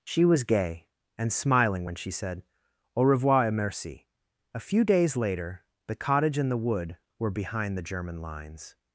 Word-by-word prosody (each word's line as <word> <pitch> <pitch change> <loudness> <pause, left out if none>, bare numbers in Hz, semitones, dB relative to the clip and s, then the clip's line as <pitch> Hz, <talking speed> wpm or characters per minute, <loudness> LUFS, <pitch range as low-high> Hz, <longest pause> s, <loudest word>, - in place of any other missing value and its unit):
She 170 +1 +3
was 170 -6 +5
gay 90 -8 -1 0.3
and 115 +1 -2
smiling 110 -10 +3
when 90 -1 -8
she 95 +2 -8
said, 90 0 -6 0.5
"Au 125 - +3
revoir 135 -1 +5
et 110 - -1
merci!" 105 -4 -5 0.5
A 115 - -7
few 215 - +2
days 175 - +3
later 95 -5 -4 0.2
the 110 - -5
cottage 145 +4 +1
and 135 -3 0
the 125 - 0
wood 95 -8 -3 0.2
were 110 -2 -1
behind 100 0 -4
the 95 - -5
German 85 -1 -8
lines. 75 -1 -12
110 Hz, 175 wpm, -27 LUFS, 90-130 Hz, 0.5 s, was